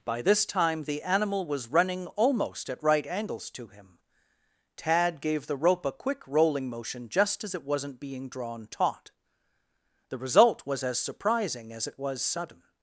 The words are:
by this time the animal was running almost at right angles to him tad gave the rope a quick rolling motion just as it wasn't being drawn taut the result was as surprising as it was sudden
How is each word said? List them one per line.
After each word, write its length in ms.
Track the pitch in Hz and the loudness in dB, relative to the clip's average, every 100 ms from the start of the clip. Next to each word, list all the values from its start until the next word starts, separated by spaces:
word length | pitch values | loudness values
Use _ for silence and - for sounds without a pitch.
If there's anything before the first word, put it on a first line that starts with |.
by 180 | - 117 | -4 0
this 240 | 139 208 | 4 4
time 380 | - 196 165 160 | 2 2 2 0
the 200 | 147 147 | -4 -4
animal 420 | 180 196 208 196 | 0 0 2 -2
was 220 | 165 143 113 | -2 -4 2
running 400 | 151 185 185 180 | 2 2 -2 -6
almost 640 | - 247 240 110 - - | 2 2 4 -2 -4 -8
at 120 | 127 | 0
right 240 | 151 151 | 4 4
angles 440 | 139 185 208 113 - | 2 -6 -4 -6 -8
to 160 | - 113 | -12 -14
him 320 | 101 92 87 _ _ _ _ _ _ _ | -16 -20 _ _ _ _ _ _ _ _
tad 460 | - 160 165 175 151 | -8 0 2 2 0
gave 260 | 156 156 131 | -2 -2 -2
the 100 | 139 | 2
rope 280 | 165 180 | 4 4
a 60 | 143 | -2
quick 360 | - 262 277 - | -2 -4 -4 0
rolling 420 | 147 160 139 131 | 4 4 2 -4
motion 380 | 117 117 123 117 | -6 -8 -10 -2
just 360 | 175 202 - | 2 2 0
as 100 | 208 | -6
it 120 | 170 | -6
wasn't 360 | 139 143 143 127 | 0 -2 -2 -8
being 300 | 143 131 131 | -8 -8 -8
drawn 380 | 131 117 117 107 | -6 -6 -8 -12
taut 440 | - 175 - - _ _ _ _ _ _ _ _ _ _ | -2 -2 -2 -20 _ _ _ _ _ _ _ _ _ _
the 80 | 123 | -8
result 480 | 127 139 233 - | 4 6 6 4
was 180 | - 135 | -6 -4
as 160 | 127 120 | -2 -4
surprising 720 | - - 202 233 190 123 113 | -6 -4 -2 0 -2 -6 -10
as 120 | 113 | -8
it 140 | 143 - | -8 -6
was 220 | 135 131 | -6 -4
sudden 420 | - 170 175 131 _ _ | -4 -4 -8 -12 _ _